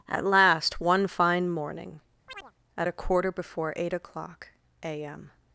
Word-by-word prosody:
At - - -3
last, 190 -6 +5
one 185 +3 +3
fine 175 0 +1
morning, 155 -1 -8 0.7
at 170 - -2
a 175 - -1
quarter 185 +2 -1
before 165 -3 -7
eight 170 +1 -4
o'clock, 175 - -11 0.3
A 150 -2 -8
M. 145 0 -15
175 Hz, 140 wpm, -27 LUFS, 160-180 Hz, 0.7 s, last